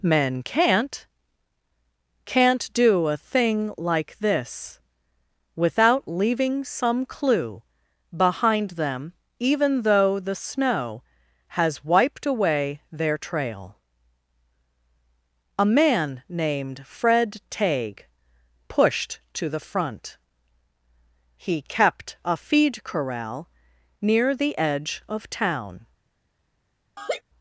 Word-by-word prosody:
Men 145 -8 +2
can't 275 - +1 1.2
can't 255 -1 +3
do 220 -9 +5
a 150 0 0
thing 215 - 0
like 165 -2 -2
this 205 - -3 0.8
without 225 +10 +4
leaving 245 +10 0
some 245 -1 -1
clue 235 - -1 0.5
behind 205 +3 +2
them 155 -2 -5 0.2
even 275 0 +2
though 200 -2 +4
the 195 0 -5
snow 185 - -2 0.5
has 160 -5 -1
wiped 185 - +3
away 150 - 0
their 155 -1 -1
trail." 115 - -6 1.8
A 200 - +4
man 210 - +3
named 140 -5 -4
Fred 230 - +1
Tague 135 - -2 0.6
pushed - - +1
to - - -3
the 155 0 -5
front. - - -5 1.2
He 155 - -4
kept - - +1
a 175 0 +1
feed 295 - +2
corral 130 -1 -6 0.5
near 230 +6 +3
the 290 +2 -2
edge 150 -1 -2
of 215 +1 -7
town. 115 - -4
185 Hz, 90 wpm, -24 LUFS, 150-235 Hz, 1.8 s, do